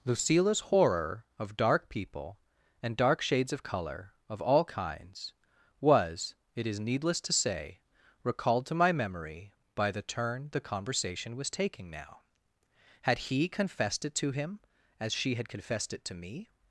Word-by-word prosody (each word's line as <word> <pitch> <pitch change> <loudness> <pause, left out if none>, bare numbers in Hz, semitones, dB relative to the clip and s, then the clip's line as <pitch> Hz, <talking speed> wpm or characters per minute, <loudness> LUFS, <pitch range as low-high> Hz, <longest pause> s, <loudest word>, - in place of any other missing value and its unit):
Lucilla's 170 - +4
horror 110 - +3
of 105 -1 -8
dark - - +4
people - - -9 0.4
and 115 -1 -4
dark 150 +5 +5
shades 130 -1 +2
of 145 - -5
color, - - -7 0.2
of - - -9
all - - +6
kinds, 95 +2 -8 0.5
was, 85 +1 +4 0.2
it 115 - -4
is 105 -2 -3
needless 135 +10 0
to 175 - -1
say, - - +1 0.4
recalled 120 +2 +1
to 160 - -4
my 175 +2 +7
memory 90 - -5 0.2
by 105 -1 +2
the 105 - -6
turn 120 +7 -4
the 145 - -2
conversation 105 0 -3
was 140 +2 -3
taking 190 - -4
now. 75 -3 -13 0.8
Had - - +4
he 140 +5 0
confessed 180 - -1
it 150 - -5
to 145 - +1
him, 145 +9 -5 0.4
as 110 -1 -2
she 130 -2 +1
had 120 -2 -6
confessed - - -4
it - - -11
to - - -5
me? 105 - -12
120 Hz, 160 wpm, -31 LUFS, 105-150 Hz, 0.8 s, my